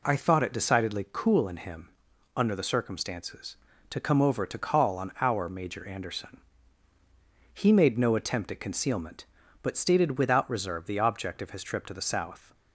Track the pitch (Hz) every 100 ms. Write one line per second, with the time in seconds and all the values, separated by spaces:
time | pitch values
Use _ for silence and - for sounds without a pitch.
0 | - 143 - 160 120 113 - 120 110 104
1 | 95 - 226 202 98 87 92 82 85 _
2 | _ _ _ - 117 95 90 123 - 90
3 | - 87 - - - - _ _ _ 139
4 | - 143 143 120 92 110 - 151 120 92
5 | 95 - 127 107 87 92 92 95 101 95
6 | 90 - - - _ _ _ _ _ _
7 | _ _ _ _ _ - 196 214 151 113
8 | 120 110 - 120 95 95 104 90 143 107
9 | 80 - - _ _ _ 135 - - 180
10 | 170 131 127 127 - 113 95 85 85 101
11 | 113 110 92 - 98 95 - 104 - 92
12 | - 101 87 90 - _ _